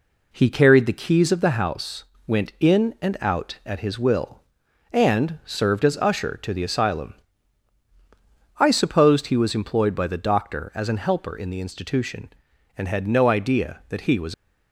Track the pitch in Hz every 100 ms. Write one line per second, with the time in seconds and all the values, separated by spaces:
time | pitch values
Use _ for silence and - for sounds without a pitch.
0 | _ _ _ - 123 - 139 135 117 -
1 | - 165 170 180 180 113 90 - - -
2 | - _ - 110 98 _ 156 196 226 -
3 | 190 190 107 87 - - - 98 104 107
4 | 127 101 - - _ _ _ _ _ 240
5 | 202 107 160 160 - - 104 101 147 147
6 | 208 - - - - 90 87 - 110 80
7 | 73 - _ _ _ _ _ _ _ _
8 | _ _ _ _ _ - 294 - - -
9 | 151 147 - 123 113 113 - 117 107 92
10 | 87 87 104 104 - 73 85 - 107 110
11 | - 185 - - 92 92 92 - 90 135
12 | 117 - - _ _ _ _ - 98 101
13 | 98 123 123 107 104 127 80 - - 101
14 | - 113 80 - _ _ _